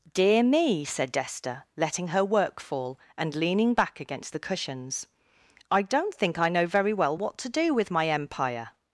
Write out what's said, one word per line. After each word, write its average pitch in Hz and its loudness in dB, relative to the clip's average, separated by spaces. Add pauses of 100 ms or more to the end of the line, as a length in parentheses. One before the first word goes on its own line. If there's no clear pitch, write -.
(120)
"Dear 202 6
me," 247 2
said 135 -4
Esther, 131 -6 (120)
letting 160 -2
her 190 2
work 196 0
fall, 131 -6 (180)
and 160 -4
leaning 196 2
back - 0
against - -10
the 156 -6
cushions; 135 -8 (640)
"I 196 4
don't 320 0
think 170 -2
I 170 4
know 175 2
very 196 2
well 160 2
what 185 -6
to 254 -8
do 311 0
with 226 0
my 160 2
empire." 135 -2 (240)